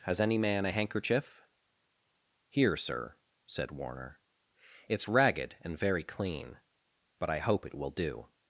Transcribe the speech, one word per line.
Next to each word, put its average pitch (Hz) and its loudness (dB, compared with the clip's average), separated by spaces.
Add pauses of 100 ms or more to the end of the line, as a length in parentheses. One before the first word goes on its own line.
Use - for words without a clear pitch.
Has 92 0
any 110 4
man 101 2
a 95 0
handkerchief?" 107 0 (1040)
"Here, 117 4
sir," 62 -6 (300)
said 67 -4
Warner; 65 -10 (680)
"it's 107 -2
ragged 104 4
and 82 -6
very 95 0
clean, 78 -6 (640)
but 85 0
I 78 0
hope 104 2
it - -10
will 69 -6
do." 64 -4 (220)